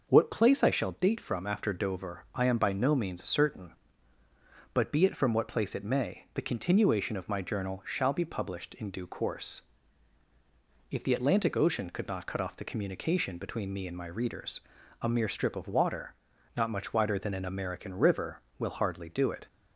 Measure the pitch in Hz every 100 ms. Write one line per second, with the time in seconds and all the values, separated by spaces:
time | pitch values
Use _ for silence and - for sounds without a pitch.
0 | _ 135 160 - 233 269 - - 98 92
1 | 190 226 - 92 98 104 - 92 98 92
2 | 92 87 - - 127 117 107 98 127 147
3 | 95 90 - - 147 - 90 - _ _
4 | _ _ _ _ _ - - - 113 151
5 | 180 - 127 110 110 117 104 101 104 139
6 | 101 - - - - 117 - 190 202 107
7 | - 104 - 101 92 101 95 95 - -
8 | 131 143 165 - 104 87 - - 104 92
9 | 90 - 107 - - - _ _ _ _
10 | _ _ _ _ _ _ _ _ _ 131
11 | - 120 127 202 170 113 160 - 90 -
12 | - 92 - - 92 - - 113 101 92
13 | - 175 - 87 95 113 98 98 92 87
14 | 87 92 123 90 - - _ - - -
15 | 117 120 110 - 117 95 95 107 175 85
16 | - _ _ _ _ - 113 104 - 113
17 | 107 98 104 95 92 95 92 90 101 92
18 | 156 151 82 - _ _ 107 - 98 90
19 | 82 - 131 - - _ _